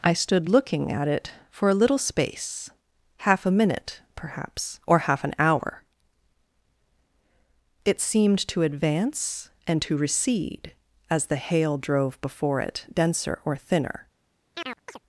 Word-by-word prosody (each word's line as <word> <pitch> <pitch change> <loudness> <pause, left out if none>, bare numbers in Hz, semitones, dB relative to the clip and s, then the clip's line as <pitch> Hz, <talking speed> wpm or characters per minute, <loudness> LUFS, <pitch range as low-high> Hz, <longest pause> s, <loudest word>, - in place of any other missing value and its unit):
I 170 - +5
stood 170 0 +1
looking 220 - +2
at 145 +1 -1
it 145 - -3 0.2
for 200 - +1
a 195 - +5
little 245 +6 +5
space, - - -3 0.5
half 190 -2 +3
a - - +3
minute, 205 -1 +1
perhaps, - - -8
or 170 0 +6
half 140 -3 0
an - - -3
hour. 155 0 +2 2.0
It 200 - +2
seemed 205 -3 +3
to 175 - -1
advance 160 - -1 0.2
and 165 -2 +1
to 155 - 0
recede 150 - -1 0.4
as 160 -3 +1
the 150 - -1
hail 155 +1 0
drove 135 -1 -1
before 140 0 -2
it - - -6
denser 165 -1 0
or - - -1
thinner. - - -2
165 Hz, 130 wpm, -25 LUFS, 150-195 Hz, 2.0 s, or